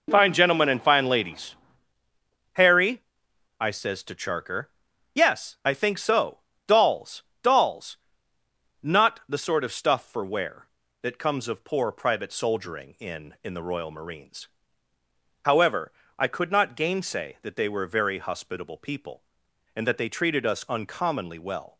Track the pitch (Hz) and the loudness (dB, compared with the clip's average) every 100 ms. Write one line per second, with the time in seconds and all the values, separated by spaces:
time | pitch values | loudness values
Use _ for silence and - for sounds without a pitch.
0 | - 202 196 165 175 165 147 123 - 143 | 4 6 6 6 4 6 2 4 4 4
1 | 131 123 90 76 - - _ _ _ _ | 4 0 0 -10 -16 -18 _ _ _ _
2 | _ _ _ _ _ - 180 175 190 247 | _ _ _ _ _ 4 6 6 2 -4
3 | _ _ _ _ _ _ 110 101 107 95 | _ _ _ _ _ _ -4 -4 -6 -6
4 | - 92 - 87 - 95 143 _ _ _ | -8 -10 -6 -6 -4 -8 -8 _ _ _
5 | _ 277 320 131 - - 143 139 208 196 | _ 2 2 2 -10 -4 -2 0 -2 0
6 | - 220 92 - _ _ - 220 180 95 | 2 2 2 -6 _ _ 4 6 6 2
7 | - - _ _ 240 262 139 85 - - | -8 -18 _ _ 4 4 4 -2 -16 -20
8 | _ _ _ _ _ _ _ _ 143 190 | _ _ _ _ _ _ _ _ 0 4
9 | 220 - - 139 - 156 123 - 160 131 | 4 0 -8 -6 -2 -2 -2 -2 0 0
10 | - 117 98 104 85 - _ _ _ _ | -2 -8 -4 -4 -4 -8 _ _ _ _
11 | 123 - 156 139 120 107 - 147 113 - | -8 -4 -4 -2 -6 -8 -4 -2 -2 -2
12 | 127 107 98 - 120 110 92 78 67 - | -2 -2 -4 -4 -2 -2 -4 -12 -14 -14
13 | 98 82 76 - 107 87 87 87 80 78 | -10 -10 -12 -14 -10 -8 -6 -6 -6 -10
14 | 82 80 69 - - _ _ _ _ _ | -12 -14 -16 -20 -20 _ _ _ _ _
15 | _ _ _ _ 143 147 170 101 76 _ | _ _ _ _ 2 4 4 0 -6 _
16 | _ - 131 - 170 202 190 123 160 190 | _ -4 -4 -2 0 0 0 -2 -2 -2
17 | 180 92 76 - 110 98 104 101 92 110 | -4 -6 -8 -10 -10 -4 -4 -2 -2 0
18 | 101 95 - 87 - 87 80 80 - 143 | 0 -2 -6 -8 -8 -10 -10 -12 -10 -10
19 | 78 - _ _ _ _ _ - 113 120 | -10 -16 _ _ _ _ _ -4 -2 -2
20 | 113 - 170 147 113 101 - 117 104 - | -4 -2 -2 0 -2 -4 -4 -6 -6 -4
21 | 175 143 87 82 92 87 - | -2 -2 -6 -10 -8 -8 -8